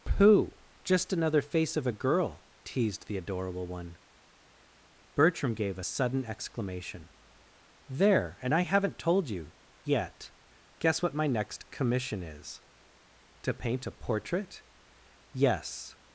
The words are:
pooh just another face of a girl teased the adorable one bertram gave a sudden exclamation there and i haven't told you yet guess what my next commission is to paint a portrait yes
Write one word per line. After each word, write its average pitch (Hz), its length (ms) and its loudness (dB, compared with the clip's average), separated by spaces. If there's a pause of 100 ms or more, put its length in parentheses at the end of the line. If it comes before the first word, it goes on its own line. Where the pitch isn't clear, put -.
pooh 196 520 6 (280)
just - 300 0
another 160 280 4
face 160 360 0
of 131 80 -2
a 127 60 4
girl 127 560 0 (180)
teased 110 420 -2
the 101 120 -4
adorable 90 500 -4
one 87 300 -10 (1160)
bertram 143 400 2
gave 101 240 -4
a 92 60 -8
sudden 131 440 -2
exclamation 92 840 -8 (800)
there 135 540 2
and 127 100 0
i 170 80 2
haven't 180 380 0
told 170 320 0
you 82 240 -6 (300)
yet 120 480 -4 (480)
guess 160 220 0
what 147 140 -2
my 151 120 0
next 110 440 -2
commission 120 520 -2
is 76 380 -14 (800)
to 127 100 -2
paint 127 340 -4
a - 40 -6
portrait - 720 -4 (680)
yes - 640 -2 (180)